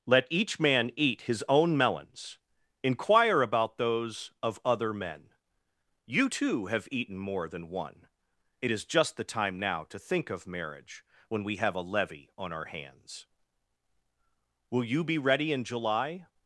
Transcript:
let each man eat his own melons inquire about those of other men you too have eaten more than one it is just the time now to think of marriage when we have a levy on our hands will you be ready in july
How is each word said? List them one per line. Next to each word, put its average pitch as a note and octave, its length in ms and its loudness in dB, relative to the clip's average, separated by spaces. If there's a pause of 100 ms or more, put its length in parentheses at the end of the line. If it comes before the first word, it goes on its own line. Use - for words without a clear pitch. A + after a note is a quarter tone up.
let B2+ 220 6
each F#3 300 -2
man C3 360 4
eat C#3+ 260 0
his - 260 -2
own D#3 300 6
melons F#2+ 640 -2 (440)
inquire G3+ 580 4
about A2+ 360 2
those A#2 640 -2
of A#2 240 -2
other A2+ 280 2
men E2+ 360 -8 (800)
you G3+ 220 2
too F#3 400 -2
have G#2+ 240 -2
eaten G#2+ 280 -6
more F#2+ 300 -4
than E2+ 200 -10
one E2+ 380 -10 (540)
it A#2+ 100 -2
is G#2+ 160 -2
just - 320 0
the G#2+ 80 -6
time G2 340 -4
now F2+ 260 -2
to - 140 -14
think F3+ 300 -4
of F#2+ 180 -8
marriage E2 560 -10 (260)
when G#2+ 140 -2
we G2+ 140 -4
have G2+ 180 2
a F#2 60 -2
levy F2 560 -2
on F2+ 160 -6
our D#2+ 120 -6
hands - 600 -16 (1400)
will B2 160 0
you C3+ 180 0
be D#3+ 140 -2
ready C#3 340 2
in B2+ 140 -2
july A#2+ 600 -2 (180)